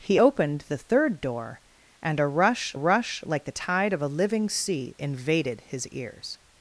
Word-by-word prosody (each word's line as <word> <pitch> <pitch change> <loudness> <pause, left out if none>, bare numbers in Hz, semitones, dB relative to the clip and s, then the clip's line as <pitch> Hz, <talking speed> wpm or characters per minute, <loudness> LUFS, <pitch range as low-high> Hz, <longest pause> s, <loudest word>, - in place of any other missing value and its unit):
He 200 - +4
opened 185 - +4
the 145 - -2
third 245 - +2
door, 120 -4 -6 0.4
and 155 -2 0
a - - +5
rush 185 +11 +2
rush 185 - +2
like 150 -3 -2
the 135 - -9
tide 185 +8 0
of 185 -5 -1
a 145 - 0
living 210 +8 0
sea 170 -10 -2
invaded 140 -3 -1
his 130 -1 -7
ears. - - -10
160 Hz, 175 wpm, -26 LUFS, 140-200 Hz, 0.4 s, a